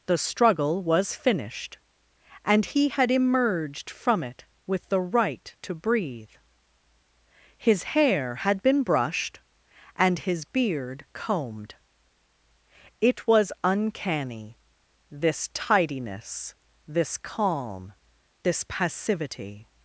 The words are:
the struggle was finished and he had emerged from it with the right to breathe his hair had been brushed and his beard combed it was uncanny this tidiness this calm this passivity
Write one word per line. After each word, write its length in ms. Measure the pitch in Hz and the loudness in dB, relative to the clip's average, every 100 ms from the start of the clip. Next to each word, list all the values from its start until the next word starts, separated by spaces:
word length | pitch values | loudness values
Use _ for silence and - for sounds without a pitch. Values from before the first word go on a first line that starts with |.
| - | 0
the 100 | 175 | 0
struggle 640 | - - 233 156 147 180 | 0 4 4 4 0 0
was 340 | 170 165 196 | 2 2 2
finished 640 | - 262 185 110 - - - _ _ _ _ _ - | 0 0 0 -4 -10 -14 -16 _ _ _ _ _ -8
and 220 | - 214 | 2 4
he 240 | 208 285 285 | 4 2 2
had 220 | - 247 | 2 2
emerged 800 | 262 254 254 240 175 156 143 - | 4 4 2 2 0 -4 -8 -14
from 340 | - - 208 | -4 0 0
it 220 | 127 - - _ | -2 -10 -20 _
with 240 | - 190 _ | -4 -4 _
the 120 | 190 | -2
right 540 | 180 233 190 117 - _ | 2 0 0 -4 -14 _
to 140 | - | -10
breathe 540 | 165 214 233 160 117 110 _ _ _ _ _ _ _ _ _ _ _ _ | -6 0 0 -2 -10 -14 _ _ _ _ _ _ _ _ _ _ _ _
his 280 | _ - 196 | _ 2 2
hair 520 | - 302 294 175 127 | 0 2 4 2 -2
had 280 | 120 196 196 | -2 0 2
been 200 | 262 285 | 2 2
brushed 580 | 226 147 123 - - - _ _ _ - - | 2 2 2 -4 -8 -12 _ _ _ -20 -20
and 260 | - 185 180 | 0 2 2
his 260 | - 170 - | -2 -4 -4
beard 580 | 262 240 151 127 135 - | -2 0 -2 -6 -10 -14
combed 600 | - - 185 127 110 104 - _ _ _ _ _ _ _ _ _ _ - _ | -12 -2 -2 -2 -10 -14 -18 _ _ _ _ _ _ _ _ _ _ -20 _
it 240 | 226 240 - | 2 2 4
was 260 | 220 202 - | 4 4 0
uncanny 920 | 180 196 214 - 196 156 131 113 110 120 _ _ _ _ _ | 0 2 -2 -4 -4 -2 -4 -8 -14 -18 _ _ _ _ _
this 400 | 147 160 - - | -2 -2 -2 -8
tidiness 1000 | - - 208 156 135 120 98 - - - _ _ _ - | -10 2 2 2 -4 -6 -8 -10 -14 -14 _ _ _ -4
this 300 | 156 160 - | -2 -2 -4
calm 760 | - - 202 156 120 95 92 - _ _ _ _ | -10 -2 -2 -2 -6 -10 -12 -18 _ _ _ _
this 200 | 180 165 - | -2 -2 -8
passivity 1000 | - 175 - - 180 151 - 101 104 110 _ | -4 -4 -2 -4 -2 -4 -8 -12 -12 -20 _